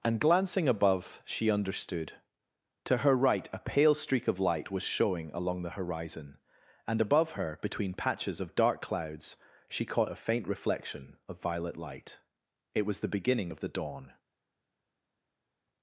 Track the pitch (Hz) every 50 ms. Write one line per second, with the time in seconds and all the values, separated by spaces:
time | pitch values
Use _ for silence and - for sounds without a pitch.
0 | - 117 117 107 - 156 170 185 190 185 - 196 165 139 113 101 104 98 95 92
1 | 90 - - - _ - - - 113 107 104 104 101 95 92 - - - 95 82
2 | 80 78 - - _ _ _ _ _ _ _ _ _ _ _ _ _ - 131 117
3 | 135 143 135 127 131 131 110 98 - - - 95 _ - - 139 151 151 147 -
4 | - - 135 123 - - 98 90 95 90 85 80 85 - 95 92 - - - -
5 | 117 104 92 85 80 78 - 87 90 90 90 90 87 85 - 101 92 87 85 82
6 | 82 82 - 80 76 71 69 _ _ _ _ _ _ _ _ _ _ - 113 110
7 | 110 104 139 156 165 - - 98 92 80 76 - - 104 - - 104 95 92 -
8 | - 131 - - - 104 85 82 95 82 - - 113 120 107 - - - 104 90
9 | 82 78 78 73 - - - _ _ _ _ _ _ _ - - 117 - - 120
10 | 110 92 90 - - - 117 120 95 80 98 - - 107 95 - - - - 71
11 | 67 67 - _ _ - 87 - - 87 85 85 85 85 - 78 85 73 67 -
12 | _ - - - _ _ _ _ _ _ _ _ _ _ _ 110 101 101 101 -
13 | - 92 92 101 87 123 127 117 95 87 - - - 82 - 92 80 73 71 69
14 | 67 - - _ _ _ _ _ _ _ _ _ _ _ _ _ _ _ _ _
15 | _ _ _ _ _ _ _ _ _ _ _ _ _ _ _ _